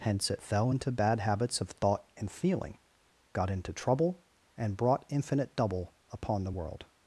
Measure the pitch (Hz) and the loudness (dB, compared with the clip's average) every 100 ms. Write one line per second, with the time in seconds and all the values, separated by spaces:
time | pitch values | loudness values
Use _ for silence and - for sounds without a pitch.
0 | 110 98 - 107 - 104 123 131 - 123 | 0 0 0 -4 0 2 2 2 0 2
1 | 104 113 104 104 123 - 98 - 101 101 | 2 4 2 0 0 -2 -6 0 2 2
2 | - - 107 - 180 185 - - _ _ | -4 -8 -8 -2 0 0 -4 -12 _ _
3 | _ _ _ - 92 95 - 101 - 131 | _ _ _ -2 0 -2 -4 -4 0 2
4 | 170 180 _ _ _ - 113 98 120 139 | 2 0 _ _ _ -6 -4 0 2 2
5 | - 147 - 139 135 - 113 92 87 _ | 0 -4 0 0 0 0 0 0 -6 _
6 | _ - - 104 95 92 80 - - _ | _ -10 -4 -2 -2 -4 -6 -10 -16 _